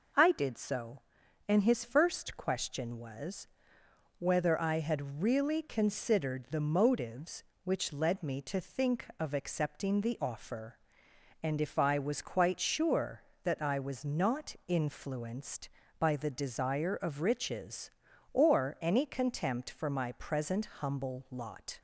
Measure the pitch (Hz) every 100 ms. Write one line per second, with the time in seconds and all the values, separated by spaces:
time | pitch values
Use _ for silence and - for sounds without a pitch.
0 | _ - 349 - 139 123 - 127 117 131
1 | _ _ _ _ - 208 202 240 - 285
2 | 349 - - - - 127 - - 120 117
3 | 117 110 156 - - _ _ - _ _
4 | _ _ 175 180 175 160 165 160 151 147
5 | 143 143 208 269 285 311 311 - 208 -
6 | - 208 139 131 127 156 151 165 233 233
7 | 117 117 165 - _ _ 180 185 - 143
8 | 160 190 147 135 - 190 - - 254 247
9 | - - 156 143 - - 151 - 196 202
10 | 220 240 135 113 - 113 113 - _ _
11 | _ - - - 160 151 151 - 143 147
12 | 139 147 - - 180 - - - 330 196
13 | 117 113 _ _ 180 165 147 139 135 131
14 | 147 151 196 285 - - - 175 151 -
15 | - 131 117 120 - - - - _ _
16 | 160 147 151 127 139 120 131 139 170 208
17 | 170 143 175 240 - 110 92 - - _
18 | _ - _ - 320 180 131 - 165 208
19 | 294 - 254 - 147 123 - - 151 139
20 | 123 - - 151 151 185 220 - 139 139
21 | 131 127 - 123 113 92 - -